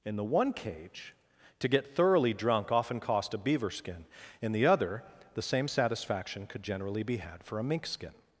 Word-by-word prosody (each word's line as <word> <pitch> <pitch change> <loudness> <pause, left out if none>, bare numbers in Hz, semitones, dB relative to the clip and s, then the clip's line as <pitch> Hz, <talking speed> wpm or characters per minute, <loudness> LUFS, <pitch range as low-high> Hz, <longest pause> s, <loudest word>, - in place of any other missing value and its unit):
In 105 0 -5
the 105 - -3
one 250 - +3
cage, 85 - -10 0.5
to 130 - +1
get 140 +1 +1
thoroughly 170 -9 +6
drunk 110 0 +1
often 115 +1 +2
cost 100 -1 -1
a - - -1
beaver 140 +9 +1
skin; 85 -3 -9 0.4
in 110 -1 -2
the 110 +4 +3
other, 190 +1 +4 0.3
the - - -3
same 130 +2 0
satisfaction 115 -6 -1
could 100 - -11
generally 100 +1 -4
be 125 +1 -2
had 85 -2 -12
for 110 - -6
a - - -3
mink 155 +5 -1
skin. - - -6
110 Hz, 195 wpm, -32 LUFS, 100-130 Hz, 0.5 s, thoroughly